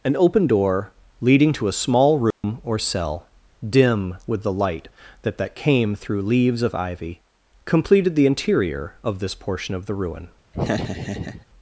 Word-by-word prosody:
An 135 Hz, +1 st, 0 dB
open 180 Hz, +1 st, +4 dB
door 100 Hz, -4 st, +1 dB, 0.3 s
leading 140 Hz, +5 st, +6 dB
to 120 Hz, -6 st, -3 dB
a 95 Hz, -, -1 dB
small 135 Hz, +8 st, +4 dB
room 110 Hz, -1 st, -2 dB
or 110 Hz, -2 st, -3 dB
cell, -, -, -3 dB, 0.4 s
dim 110 Hz, -7 st, +3 dB
with 110 Hz, -4 st, -3 dB
the 100 Hz, -2 st, -2 dB
light 95 Hz, -4 st, -3 dB, 0.3 s
that -, -, -4 dB
that -, -, -5 dB
came 125 Hz, -8 st, +2 dB
through 100 Hz, 0 st, -5 dB
leaves 120 Hz, +2 st, +2 dB
of 120 Hz, -, 0 dB
ivy, 90 Hz, -1 st, -7 dB, 0.4 s
completed 185 Hz, +2 st, +3 dB
the 145 Hz, -2 st, +5 dB
interior 120 Hz, -, 0 dB
of 100 Hz, -4 st, -4 dB
this 95 Hz, -1 st, -5 dB
portion 95 Hz, +1 st, -6 dB
of 90 Hz, 0 st, -9 dB
the 105 Hz, -, -5 dB
ruin. 90 Hz, -3 st, -7 dB
110 Hz, 155 wpm, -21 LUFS, 95-135 Hz, 0.4 s, leading